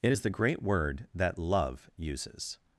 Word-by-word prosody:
It 120 +3 +7
is 135 - +5
the 110 - +1
great 110 +4 +2
word 80 -9 +1
that - - +1
love 85 -7 +1
uses. 75 -5 -6
90 Hz, 175 wpm, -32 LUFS, 75-100 Hz, -, It